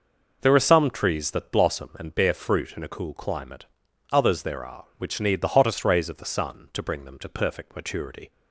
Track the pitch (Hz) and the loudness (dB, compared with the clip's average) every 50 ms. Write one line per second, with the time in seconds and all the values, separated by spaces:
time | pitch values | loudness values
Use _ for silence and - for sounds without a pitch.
0 | _ _ _ _ _ _ _ _ - 135 139 139 - - 165 160 151 131 - - | _ _ _ _ _ _ _ _ 4 4 6 6 8 8 6 6 6 2 -2 0
1 | - 95 82 78 76 - - 87 - _ - 107 92 85 - - 69 65 - - | 0 0 0 0 -4 -4 -6 -6 -6 _ 2 4 4 4 2 -2 -12 -14 -12 -12
2 | 85 80 - - 98 90 85 - - - 107 85 65 - - - 80 76 - - | -12 -6 0 2 2 2 0 -2 -2 0 0 0 0 -4 -10 -10 -10 -10 -8 -8
3 | 92 78 71 - - 104 87 73 69 65 67 - - _ _ _ _ _ _ _ | -8 -10 -10 -8 -6 -6 -6 -6 -8 -12 -14 -16 -18 _ _ _ _ _ _ _
4 | _ _ - 143 123 110 90 82 - - 73 65 62 64 62 113 - _ _ _ | _ _ 0 4 4 4 0 0 -4 -6 -6 -6 -10 -12 -14 -16 -20 _ _ _
5 | 95 87 - - 107 104 98 87 - - - 135 135 117 - - - 107 92 87 | -8 -8 -6 -2 0 0 0 0 -2 2 4 4 4 4 0 -2 2 2 2 2
6 | 82 85 80 - - - - - 85 69 - - - _ - - 92 - 82 71 | 2 -2 -10 -12 -12 -8 -6 -4 -6 -6 -8 -16 -20 _ -10 -8 -6 -6 -8 -8
7 | 69 67 67 67 - - _ - 107 80 - - 80 _ - - - - - 87 | -10 -16 -16 -14 -14 -14 _ -4 -4 -4 -4 -8 -18 _ -14 -12 -10 -6 -6 -6
8 | 73 67 - - - - _ _ _ _ | -6 -8 -10 -16 -18 -20 _ _ _ _